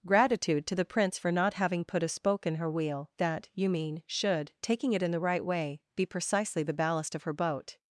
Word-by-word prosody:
"Gratitude 195 - +5
to 190 - -1
the 185 -1 +2
Prince 195 -1 +1
for 175 - 0
not 180 +4 +3
having 180 -2 0
put 175 -1 -1
a 165 - +2
spoke 200 +3 0
in 165 - 0
her 165 0 -2
wheel 155 -2 -3
that, 165 -3 -1
you 195 -1 +1
mean, 160 -2 -2
should, 170 -8 0
taking 235 +2 +1
it 190 -2 +1
in 175 - +1
the 170 - 0
right 180 0 +1
way, 155 -5 -2
be 190 - +2
precisely 180 0 0
the 160 - -2
ballast 160 0 0
of 160 -2 -6
her 160 - -3
boat?" 155 -3 -3
175 Hz, 225 wpm, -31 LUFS, 160-190 Hz, -, Gratitude